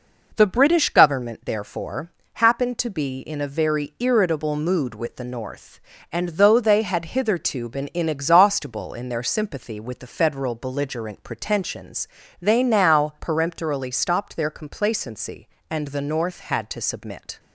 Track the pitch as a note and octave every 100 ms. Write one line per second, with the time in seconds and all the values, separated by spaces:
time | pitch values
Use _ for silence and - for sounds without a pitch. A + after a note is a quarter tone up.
0 | _ _ _ - G#3 A3+ C#4+ E4+ - -
1 | D3+ C3+ A#2+ A2+ - G#2+ G#2 A2+ F2+ G#2
2 | E3+ _ _ - A3+ A#3+ B3 A#3+ A#3+ F#3
3 | C#3 C3 - D3 C#3+ C#3+ D#3 D3+ D3 _
4 | B3 A#3+ F3+ D#3 D3+ D3 D#3+ F#3 B2+ G#2+
5 | A2+ - B2 B2 G2+ - - - - -
6 | - F3 F3 D#3+ G3+ A#3 A3 G#3 G3 F#3
7 | E3+ C4 A3 F3 - C3 A#2 C3+ C#3+ E3+
8 | D#3+ C#3+ C#3 E3+ G3+ - G2 G#2+ E2+ A2
9 | B2 A#2+ B2 - G#3+ C3+ - G#2+ A2+ B2+
10 | A#2+ - D#3+ C#3 C3+ A#2 C3 C3 C#3+ A#2+
11 | A2 G2+ - A#2 - G#3 - G2+ F#2 -
12 | - - - - F3+ A#3 B3+ G#3+ F3+ D3+
13 | D3+ _ - D#3 E3 - D#3+ C#3 C3 B2
14 | - F3+ - - D#3 - D3+ - G#3 A3+
15 | C3 G#2+ - E2 - _ _ D#3+ D3 C#3
16 | C#3+ D#3 F3 - - B2 A2 B2 - A2
17 | A2 F#2 - - _